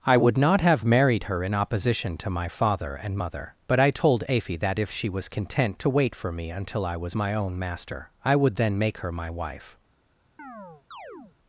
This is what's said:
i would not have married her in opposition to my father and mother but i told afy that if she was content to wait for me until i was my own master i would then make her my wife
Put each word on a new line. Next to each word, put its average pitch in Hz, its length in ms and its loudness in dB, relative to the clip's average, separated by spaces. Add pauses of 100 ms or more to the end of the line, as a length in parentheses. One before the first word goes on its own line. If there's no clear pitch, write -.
i 127 140 6
would 120 180 6
not 156 260 4
have 160 220 4
married 120 420 4
her 90 180 -2
in 98 100 -2
opposition 101 640 0
to 98 140 -4
my 87 160 -2
father 87 480 0
and 95 200 -6
mother 85 380 -6 (140)
but 127 120 2
i 139 120 6
told 131 360 2
afy 110 300 -2
that 95 220 -2
if 104 100 -2
she - 200 -4
was 92 200 -4
content 107 480 -2
to 143 140 -2
wait 135 240 0
for - 160 -6
me 82 180 -6
until 95 380 -4
i 87 100 -4
was 87 180 -6
my 104 220 -2
own 95 240 -2
master 85 500 -8 (140)
i 139 140 2
would 135 180 4
then 104 240 2
make 110 200 0
her 87 120 -6
my 82 180 -6
wife 82 480 -10 (1700)